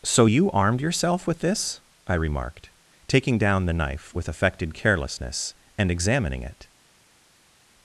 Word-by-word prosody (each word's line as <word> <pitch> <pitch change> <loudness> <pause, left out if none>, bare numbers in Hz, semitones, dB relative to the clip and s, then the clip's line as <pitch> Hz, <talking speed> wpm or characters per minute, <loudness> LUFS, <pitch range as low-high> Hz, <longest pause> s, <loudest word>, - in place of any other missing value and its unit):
"So 120 - +6
you 135 - +5
armed 110 +6 +3
yourself 175 +2 0
with 170 0 -2
this?" 180 +3 -1 0.3
I - - 0
remarked, 75 -7 -5 0.4
taking 130 -2 +3
down 100 -3 +2
the 85 - -1
knife 80 -1 -5
with 90 -1 -6
affected 85 0 -1
carelessness, - - -1 0.2
and 100 -4 +2
examining 85 - 0
it. - - -15
100 Hz, 140 wpm, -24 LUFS, 85-140 Hz, 0.4 s, So